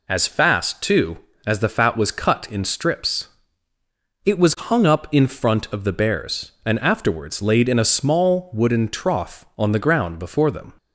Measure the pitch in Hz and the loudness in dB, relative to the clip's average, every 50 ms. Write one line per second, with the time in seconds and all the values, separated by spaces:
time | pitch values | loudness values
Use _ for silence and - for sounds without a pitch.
0 | _ - 95 92 - - - - 151 170 131 87 - - - - - - 202 175 | _ -2 -2 -2 -2 -2 0 2 2 2 2 0 -2 -4 -6 -6 -2 2 2 2
1 | 98 80 82 - - _ _ _ _ 107 110 101 110 104 - - 117 117 - 110 | 2 0 -6 -12 -16 _ _ _ _ -2 0 0 0 -2 0 2 0 2 2 0
2 | 107 - - - - - - - - - 110 101 98 - - - - 170 - - | -2 -2 -2 0 0 0 0 0 -4 -8 -6 -4 -2 -2 -4 -2 -2 -4 -4 -2
3 | - - - - - _ _ _ _ _ _ _ _ _ _ _ _ _ _ _ | -4 -6 -6 -6 -8 _ _ _ _ _ _ _ _ _ _ _ _ _ _ _
4 | _ _ _ _ _ 202 208 175 180 165 - - - - 233 247 220 160 156 151 | _ _ _ _ _ 0 2 4 4 2 2 0 -2 0 2 4 4 4 4 2
5 | - - - 143 135 131 - - - 117 110 107 - - - 104 98 101 90 - | 0 0 2 2 2 2 0 -2 0 0 0 0 -2 -6 -10 -4 -4 -4 -2 0
6 | 107 110 104 - - - - - - - _ _ _ 117 110 110 120 156 220 - | 0 0 0 -4 -6 -8 -10 -10 -10 -14 _ _ _ -2 -2 0 0 -2 -2 0
7 | - 110 82 80 71 76 - - 101 104 110 117 120 127 127 120 110 104 - - | -2 -2 -2 -2 -8 -10 -8 -4 0 2 2 2 2 2 2 2 2 2 2 2
8 | - 139 156 170 185 185 180 180 180 - 117 107 117 117 120 113 113 104 - - | 2 0 2 2 4 2 2 0 -2 -6 -2 0 0 2 2 0 0 -2 -4 -4
9 | - 185 170 98 87 - - - - _ _ - 107 104 107 107 - 147 165 151 | -2 -2 -2 -2 -4 -8 -12 -18 -20 _ _ -2 0 0 0 2 2 2 2 2
10 | 98 85 82 82 87 85 - 147 151 151 104 - - - - _ _ _ | 0 -4 -6 -10 -10 -4 0 0 0 0 0 -4 -14 -16 -20 _ _ _